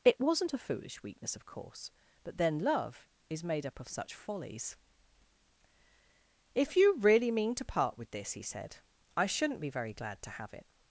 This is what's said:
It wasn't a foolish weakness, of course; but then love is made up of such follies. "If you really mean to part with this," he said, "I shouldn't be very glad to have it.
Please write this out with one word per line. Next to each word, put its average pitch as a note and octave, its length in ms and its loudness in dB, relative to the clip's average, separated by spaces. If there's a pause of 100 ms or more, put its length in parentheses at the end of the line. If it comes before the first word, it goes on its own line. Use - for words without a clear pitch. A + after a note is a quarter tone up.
It - 160 8
wasn't D#4+ 340 2
a C4+ 40 -4
foolish - 460 -6
weakness, - 320 -8
of - 100 -18
course; - 460 -14 (320)
but - 140 -10
then E3 220 2
love E3+ 480 -2 (220)
is D#3+ 140 -6
made D#3 220 -2
up - 140 -8
of - 80 -10
such - 280 -8
follies. - 600 -8 (1800)
"If - 200 2
you G4 220 8
really A3+ 340 6
mean A3+ 240 2
to B3 100 -6
part C#3 320 0
with A#2 140 -10
this," G2+ 220 -6
he G2+ 80 -10
said, - 360 -8 (380)
"I F3 100 2
shouldn't C#4+ 360 -2
be D3 80 -4
very A#2 240 -4
glad G#2 300 -8
to - 80 -12
have G#2+ 220 -10
it. - 120 -16 (240)